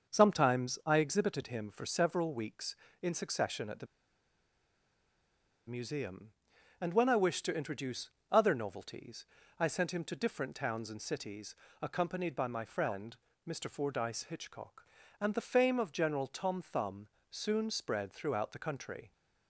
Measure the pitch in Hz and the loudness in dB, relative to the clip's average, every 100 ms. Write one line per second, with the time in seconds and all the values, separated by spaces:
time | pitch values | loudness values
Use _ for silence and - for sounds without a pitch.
0 | _ - 208 170 135 127 123 - - 156 | _ 8 8 10 6 6 0 -4 4 4
1 | 147 196 196 147 - 117 107 - 117 - | 4 2 0 -4 -6 -6 -8 -8 -4 2
2 | 170 175 165 120 107 - - - - _ | 4 4 0 -2 -6 -6 -10 -10 -20 _
3 | 175 165 - - 110 - 107 110 123 _ | -6 -4 -6 0 0 -2 -6 -8 -14 _
4 | _ _ _ _ _ _ _ _ _ _ | _ _ _ _ _ _ _ _ _ _
5 | _ _ _ _ _ _ - 123 113 147 | _ _ _ _ _ _ -10 -8 -6 -6
6 | 104 95 110 _ _ _ - _ 170 185 | -6 -10 -16 _ _ _ -20 _ 2 4
7 | 247 233 185 - - 165 143 139 135 117 | 6 4 4 2 -4 -4 -4 -6 -6 -6
8 | - _ _ 214 208 135 104 98 - - | -10 _ _ 6 6 2 -2 -6 -12 -12
9 | - 113 - - - - 165 - 175 175 | -12 -16 -18 -20 -20 -2 -2 0 -2 -2
10 | 165 135 233 - 135 - 127 113 107 107 | -6 -2 -2 -2 -6 -2 -2 -2 -6 -8
11 | - 135 110 101 104 - - - - - | -4 -4 -4 -10 -12 -16 -20 -10 -6 -2
12 | 175 180 175 139 123 117 113 - 147 98 | -2 -2 -4 -2 -2 -2 -4 0 0 0
13 | 107 - _ _ - 165 - - 143 131 | -8 -14 _ _ -10 -8 -8 -2 -2 0
14 | 117 113 - - - - 107 - - - | -2 -4 -8 -10 -10 -12 -14 -16 -20 -20
15 | - _ 208 208 - 247 254 254 190 160 | -20 _ -2 -2 2 4 4 2 -2 0
16 | 160 143 135 - 190 185 - 143 104 98 | 2 2 -2 -2 -2 -2 -2 -2 -2 -4
17 | 104 _ _ - - 214 220 - - 107 | -16 _ _ -8 0 0 0 -4 -2 -2
18 | 101 - 156 107 - - 160 139 - 95 | -2 -4 0 0 0 -4 -6 -6 -8 -10
19 | - _ _ _ | -12 _ _ _